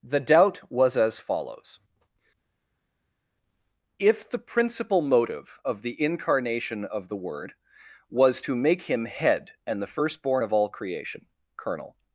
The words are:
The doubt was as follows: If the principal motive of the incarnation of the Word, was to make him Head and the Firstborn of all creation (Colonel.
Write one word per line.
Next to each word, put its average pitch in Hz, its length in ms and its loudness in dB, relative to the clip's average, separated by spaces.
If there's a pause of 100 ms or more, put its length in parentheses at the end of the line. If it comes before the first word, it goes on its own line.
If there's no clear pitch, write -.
The 135 160 -2
doubt 156 520 4
was 127 260 4
as 113 220 2
follows: 71 600 -8 (2250)
If 214 320 2
the 247 80 -4
principal 233 640 0
motive 120 640 2
of 110 180 -4
the 120 200 -6
incarnation 123 840 -2
of 92 240 -8
the 104 80 -6
Word, 82 400 -10 (540)
was 127 320 4
to 135 160 -4
make 151 280 0
him 117 220 -4
Head 107 460 -2 (160)
and 107 120 -4
the 98 140 -10
Firstborn 139 500 -2
of 107 120 -2
all 104 160 2
creation - 560 -10 (320)
(Colonel. 80 400 -10 (160)